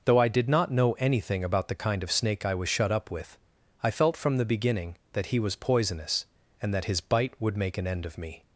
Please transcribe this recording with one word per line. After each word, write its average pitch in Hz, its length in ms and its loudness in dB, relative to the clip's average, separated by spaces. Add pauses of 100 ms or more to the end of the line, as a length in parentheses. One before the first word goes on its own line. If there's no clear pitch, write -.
Though 123 120 6
I 120 120 6
did 120 200 2
not 156 220 2
know 123 220 4
anything 110 500 0
about 92 240 0
the - 80 -4
kind 101 260 -2
of 92 100 -6
snake 107 340 0
I 95 100 0
was 90 140 -4
shut 107 220 0
up 107 200 -2
with, 82 260 -10 (460)
I 117 80 2
felt 160 260 2
from 139 220 0
the 123 80 0
beginning 107 520 -2 (160)
that 101 140 -4
he 123 120 0
was 104 160 0
poisonous, 95 720 -2 (340)
and 104 120 -2
that 95 120 -2
his 95 160 -2
bite 120 380 0
would 107 180 -2
make 95 220 -2
an 92 80 -4
end 90 180 -4
of 80 140 -10
me. 82 240 -12 (120)